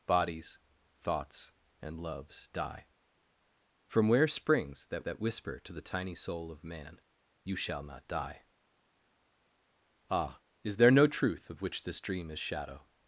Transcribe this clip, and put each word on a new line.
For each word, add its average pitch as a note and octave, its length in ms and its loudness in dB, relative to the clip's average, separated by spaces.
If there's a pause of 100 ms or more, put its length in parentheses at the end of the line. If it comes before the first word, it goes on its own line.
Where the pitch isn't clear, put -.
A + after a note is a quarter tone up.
Bodies, F2 540 0 (400)
thoughts, - 540 -4 (280)
and D#2+ 180 -8
loves D2+ 540 -10
die: - 340 -6 (1000)
from G#2+ 200 4
where B2+ 200 6
springs A2 600 0
that E2 200 -6
that E2+ 200 -6
whisper A2 400 -4
to - 120 -14
the D#2+ 100 -8
tiny F#2 320 -6
soul E2 360 -6
of D#2 140 -14
man, E2 360 -12 (440)
"You F#2+ 120 -2
shall D2+ 260 -4
not C#2+ 260 -14
die." C#2+ 360 -6 (1700)
Ah, E2 300 -2 (220)
is G#2 140 -4
there A#2+ 140 10
no C#3 160 10
truth B2+ 440 0
of F2 120 -8
which F#2+ 200 -2
this - 180 -4
dream F2 300 -4
is D#2 80 -6
shadow? C#2+ 480 -6 (220)